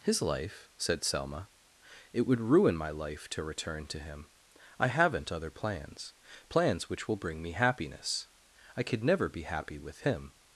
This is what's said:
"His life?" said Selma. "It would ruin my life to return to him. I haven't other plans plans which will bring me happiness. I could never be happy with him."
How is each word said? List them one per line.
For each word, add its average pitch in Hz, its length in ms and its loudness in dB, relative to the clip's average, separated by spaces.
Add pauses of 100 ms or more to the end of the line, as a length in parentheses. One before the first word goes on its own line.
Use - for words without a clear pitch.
"His 220 160 2
life?" 73 580 -2
said - 260 0
Selma. 69 440 -2 (640)
"It 120 100 0
would 120 180 4
ruin 123 360 6
my 78 140 -2
life 76 400 -6
to - 140 -6
return 78 440 -6
to - 120 -8
him. 73 300 -12 (500)
I 127 80 4
haven't 139 440 2
other 80 200 -4
plans - 640 -6 (360)
plans 147 400 2
which - 180 -4
will 110 100 0
bring 80 240 -6
me 85 100 -6
happiness. 95 760 0 (480)
I 127 60 -4
could 113 220 -2
never 139 260 2
be 80 140 -8
happy 78 340 -4
with 71 220 -12
him." 76 340 -2 (220)